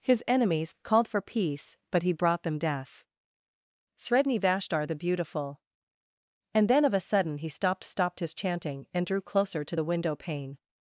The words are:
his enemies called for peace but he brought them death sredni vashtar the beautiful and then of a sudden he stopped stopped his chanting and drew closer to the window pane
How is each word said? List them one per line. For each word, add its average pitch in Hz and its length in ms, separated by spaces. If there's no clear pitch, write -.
his 247 240
enemies 190 540
called 226 260
for 202 140
peace 165 560
but 175 100
he 180 100
brought 170 300
them 156 160
death 147 480
sredni 262 400
vashtar 180 480
the 156 80
beautiful 160 680
and 214 120
then 269 160
of 277 120
a 190 40
sudden 165 380
he 156 120
stopped 185 340
stopped - 360
his 165 140
chanting 160 600
and 180 120
drew 196 140
closer 190 440
to 165 120
the 160 100
window 165 320
pane 139 440